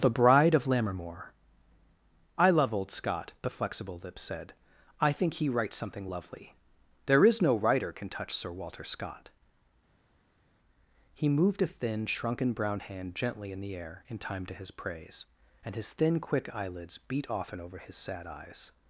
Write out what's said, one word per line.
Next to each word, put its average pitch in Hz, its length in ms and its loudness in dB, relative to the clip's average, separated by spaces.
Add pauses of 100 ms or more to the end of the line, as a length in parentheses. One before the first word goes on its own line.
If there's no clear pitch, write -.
The 135 80 6
Bride 135 460 8
of 135 100 2
Lammermoor? 95 600 -2 (1080)
I 175 140 6
love 147 240 4
old 95 160 -2
Scott, - 440 -6 (100)
the 127 80 -2
flexible 95 520 -6
lips 90 200 -10
said, 85 300 -8 (460)
I 151 120 4
think 160 240 0
he 156 120 0
writes 117 280 0
something 98 360 -4
lovely. - 460 -10 (520)
There 139 180 8
is 214 180 6
no 131 140 6
writer 107 340 2
can 98 180 -10
touch - 240 -8
sir 87 200 -4
Walter 87 320 -10
Scott. - 460 -8 (1800)
He 147 160 0
moved 175 320 2
a 175 40 2
thin 110 380 -4
shrunken 120 480 -2
brown 104 280 -2
hand 92 340 -10
gently 107 380 -4
in 95 100 -8
the 98 120 -6
air 85 340 -10
in 113 100 -8
time 95 280 -6
to 95 80 -10
his 92 160 -10
praise - 540 -8 (400)
and 104 100 -8
his - 200 -6
thin 160 260 2
quick - 340 -2
eyelids 90 440 -8 (100)
beat 139 220 -4
often 98 280 -4
over 87 200 -12
his - 180 -8
sad 87 300 -4
eyes. 78 460 -12 (180)